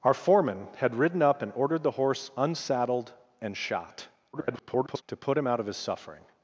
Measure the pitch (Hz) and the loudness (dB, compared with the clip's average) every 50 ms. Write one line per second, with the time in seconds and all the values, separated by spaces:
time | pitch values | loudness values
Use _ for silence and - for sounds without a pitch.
0 | - 135 135 - - 175 190 208 170 120 95 95 98 - - - 131 117 120 117 | 4 2 2 4 4 6 6 6 6 2 -2 -4 -10 -14 -6 0 0 0 2 4
1 | 147 170 175 180 151 143 143 - - 104 - 120 135 143 165 160 156 147 117 131 | 2 2 4 4 4 4 4 2 -2 -6 0 0 0 2 2 2 0 0 0 2
2 | 135 135 131 - - - - 123 135 156 165 156 - - 139 123 123 123 123 123 | 2 2 2 0 -4 -10 -2 -2 0 0 0 -4 -2 -2 0 0 2 0 0 -2
3 | 117 - - - _ _ _ _ 113 104 98 - - - 110 90 85 - - - | -4 -8 -16 -20 _ _ _ _ -8 -8 -6 -6 -4 -4 -4 -4 -4 -8 -16 -18
4 | - - _ _ _ _ - 151 - - 123 117 _ - - 127 131 - - - | -18 -18 _ _ _ _ -10 -6 -6 -4 -6 -6 _ -2 0 0 0 0 -6 -10
5 | _ - 104 - - 139 139 151 143 127 120 117 107 104 98 - - 113 92 - | _ -12 -14 -6 -2 0 0 0 2 0 0 0 -2 -4 -6 -6 -6 -6 -6 -6
6 | - - 76 76 - _ _ _ | -8 -18 -18 -18 -20 _ _ _